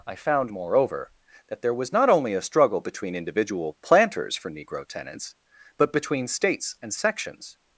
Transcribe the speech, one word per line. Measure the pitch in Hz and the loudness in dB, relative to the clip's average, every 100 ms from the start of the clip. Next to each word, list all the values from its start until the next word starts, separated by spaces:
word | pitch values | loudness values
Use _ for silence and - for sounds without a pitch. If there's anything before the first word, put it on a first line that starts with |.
I | - | -12
found, | 95 - 147 123 | -6 0 0 0
moreover, | 98 87 117 131 73 64 _ _ - _ | -6 2 2 2 -4 -10 _ _ -20 _
that | - | -4
there | 120 | -4
was | 120 127 | -2 -2
not | 208 262 | 2 4
only | 180 123 | 4 2
a | 95 | -4
struggle | - 156 135 95 | 0 4 4 4
between | 92 - 95 | -4 -8 -6
individual | 87 82 90 104 95 78 - | -6 -2 0 0 -2 -4 -8
planters | - 180 220 - 57 - | 6 6 6 -2 -6 -8
for | - | -8
Negro | 76 73 73 69 | -12 -10 -10 -10
tenants, | - 67 - - - _ _ - _ | -12 -12 -14 -16 -18 _ _ -20 _
but | 143 | 2
between | 147 - 139 123 | 2 -2 -4 -4
states | - 196 143 - - | -2 0 0 -6 -10
and | 113 | -10
sections. | - - 214 - - - - _ | -4 -2 -4 -10 -12 -20 -20 _